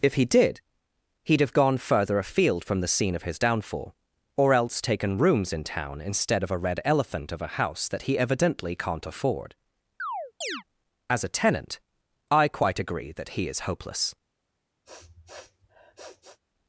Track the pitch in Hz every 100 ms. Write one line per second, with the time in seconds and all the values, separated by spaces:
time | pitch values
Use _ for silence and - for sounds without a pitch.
0 | 139 - 123 247 220 - _ _ _ _
1 | _ _ - 151 143 151 135 131 - 117
2 | 101 101 95 - 165 87 - 95 90 -
3 | 98 87 90 80 117 113 - 73 - _
4 | _ _ _ - 139 131 120 - - 107
5 | 101 98 175 135 92 80 76 - 71 71
6 | 82 98 - 104 90 92 90 90 - 151
7 | 123 82 73 82 78 - 101 - - 98
8 | - 135 123 131 175 - 87 87 - 82
9 | 80 - 139 76 - - _ _ _ _
10 | - 880 554 _ - 262 - _ _ _
11 | - 123 - - 220 104 - - _ _
12 | _ _ _ 151 151 - 98 92 92 85
13 | 67 80 - - 82 65 - 87 - -
14 | - - _ _ _ _ _ _ - -
15 | - - - - - _ _ _ - -
16 | - - - - _ _